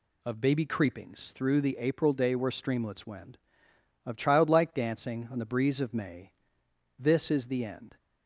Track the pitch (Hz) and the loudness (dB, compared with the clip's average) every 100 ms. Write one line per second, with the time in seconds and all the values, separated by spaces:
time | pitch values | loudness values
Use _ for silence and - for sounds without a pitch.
0 | _ _ 123 110 131 151 151 - 143 113 | _ _ -8 0 2 2 -2 0 0 0
1 | 95 - - - 131 143 139 131 123 - | -14 -16 -16 -4 2 2 2 -2 -4 2
2 | 151 131 127 127 127 - - 123 110 95 | 0 2 0 2 -2 -2 -2 -2 -2 -8
3 | - 98 107 123 _ _ _ _ _ _ | -12 -14 -16 -20 _ _ _ _ _ _
4 | - 113 151 147 156 160 165 - 113 113 | -12 -2 4 6 6 6 4 -2 -4 -4
5 | 127 117 117 127 107 123 139 135 123 117 | -6 -8 -6 -6 -2 0 0 0 -4 -4
6 | 95 87 95 _ _ _ _ _ _ - | -6 -12 -18 _ _ _ _ _ _ -2
7 | 135 160 - 147 120 131 110 87 107 - | 2 2 2 -2 0 -4 -4 -8 -18 -20
8 | _ _ | _ _